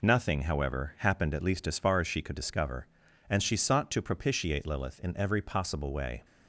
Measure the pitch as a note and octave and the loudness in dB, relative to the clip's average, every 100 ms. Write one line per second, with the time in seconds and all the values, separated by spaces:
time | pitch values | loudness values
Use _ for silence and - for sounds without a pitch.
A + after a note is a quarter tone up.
0 | G2+ A#2+ - D2 C#2+ D2+ C#2 B1+ C#2+ - | 6 4 4 0 2 2 0 -2 -6 0
1 | G#2 F#2+ D#2+ D2+ F#2 F#2 D#2+ - G2 F#2 | 0 2 0 2 0 0 -2 0 2 2
2 | E2 D#2+ - - - - D2+ B1 - _ | 2 -4 -4 -8 -4 -2 -2 -4 -12 _
3 | _ _ - G2+ - A2 - C#3 C#3+ - | _ _ 0 0 2 0 4 2 2 -4
4 | - F#2+ C#3 B2+ F2 D2 D#2 C#2+ C2 - | -2 -2 0 0 0 -2 -2 -4 -4 -6
5 | F2 E2+ G2+ G#2 - F#2+ F2+ D2+ C#2+ C#2+ | -6 -2 0 0 -2 -4 -2 -4 -4 -4
6 | C2 A#1+ - _ | -4 -6 -12 _